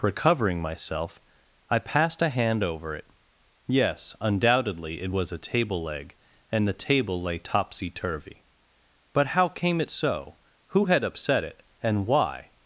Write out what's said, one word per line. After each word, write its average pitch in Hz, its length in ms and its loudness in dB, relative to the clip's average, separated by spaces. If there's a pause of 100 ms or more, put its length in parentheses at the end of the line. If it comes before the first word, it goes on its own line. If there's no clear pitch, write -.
Recovering 104 600 2
myself, 80 600 -4 (480)
I 117 80 2
passed 160 460 0
a 165 60 2
hand 113 340 2
over 80 320 -4
it. 78 100 -12 (640)
Yes, 123 520 0
undoubtedly 101 800 2
it 92 120 -4
was 92 240 -2
a 85 40 -6
table 101 460 -2
leg 76 320 -8 (360)
and 107 160 2
the 98 60 0
table 101 480 0
lay 87 160 -4
topsy - 520 -4
turvy. - 560 -8 (680)
But 143 160 2
how 180 220 2
came 170 320 0
it - 100 -4
so? 80 480 -4 (300)
Who 202 180 2
had 175 180 4
upset 110 400 0
it, - 200 -10 (180)
and 104 260 2
why? 101 440 0 (160)